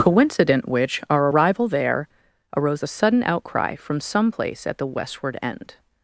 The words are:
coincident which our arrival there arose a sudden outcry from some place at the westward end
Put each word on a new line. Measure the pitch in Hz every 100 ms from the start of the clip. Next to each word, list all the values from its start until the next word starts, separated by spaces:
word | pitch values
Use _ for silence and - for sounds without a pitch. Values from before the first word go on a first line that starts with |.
coincident | 185 180 294 - 160 135 -
which | 123 135 - -
our | 147
arrival | 143 151 165 196 240
there | 143 123 127 151 _ _ _ _
arose | 143 147 147
a | 151
sudden | - 214 240
outcry | - 170 - - - -
from | - 147
some | - 208 226
place | - - - -
at | -
the | 139
westward | 127 - - 135 120
end | 123 - - - _ _